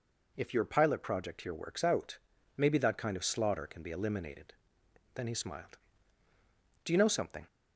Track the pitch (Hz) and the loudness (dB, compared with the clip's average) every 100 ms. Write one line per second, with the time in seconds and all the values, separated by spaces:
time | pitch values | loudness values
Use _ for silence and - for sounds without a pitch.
0 | _ _ _ - 120 123 101 - 156 127 | _ _ _ -8 0 0 2 4 4 4
1 | - 98 90 - 92 80 82 - 170 135 | -2 -4 -4 -10 -8 -8 -8 0 2 2
2 | - - _ _ _ - 147 147 123 - | -2 -18 _ _ _ 2 4 4 2 2
3 | 110 92 - - 107 85 73 85 82 82 | -4 -2 -2 0 0 0 -4 -10 -8 -2
4 | 107 104 82 69 - - _ _ _ _ | -2 -2 -6 -12 -18 -20 _ _ _ _
5 | _ - 117 117 98 78 95 - _ _ | _ -6 -4 -4 -6 -10 -14 -20 _ _
6 | _ _ _ _ _ _ _ _ - 170 | _ _ _ _ _ _ _ _ 0 4
7 | 208 - 87 80 82 _ _ | 4 2 -4 -10 -16 _ _